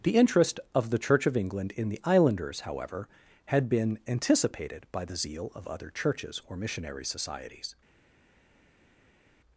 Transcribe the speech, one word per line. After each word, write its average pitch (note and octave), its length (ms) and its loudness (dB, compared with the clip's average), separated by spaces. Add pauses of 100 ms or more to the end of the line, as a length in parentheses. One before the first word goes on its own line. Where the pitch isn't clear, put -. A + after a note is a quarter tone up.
The E3+ 140 4
interest A3+ 460 6 (120)
of A2+ 180 2
the A#2 60 2
Church C#3 280 4
of C3+ 100 2
England F#2+ 400 -2
in A2 140 -2
the G2+ 160 -6
islanders, B2+ 560 4
however, D2 480 -8 (360)
had C#3 220 2
been A2 400 0
anticipated - 880 0
by F2+ 100 -4
the F2 140 -10
zeal D#2 360 -8
of F#2 140 -14
other D#2 220 -10
Churches - 580 -4
or F#2 80 -10
missionary D#2+ 480 -8
societies. - 720 -10 (1800)